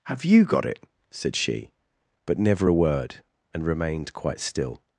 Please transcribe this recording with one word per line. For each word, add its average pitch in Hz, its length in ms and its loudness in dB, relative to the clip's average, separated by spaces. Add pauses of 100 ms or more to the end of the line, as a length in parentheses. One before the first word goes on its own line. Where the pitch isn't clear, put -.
"Have 131 200 -6
you 208 200 8
got 67 200 0
it?" 62 140 -6 (320)
said - 240 -6
she. 55 340 -4 (560)
But - 140 -2
never 98 300 2
a 87 60 4
word, 76 480 0 (320)
and 80 120 -6
remained 80 480 -4
quite - 260 -6
still. - 420 -6 (160)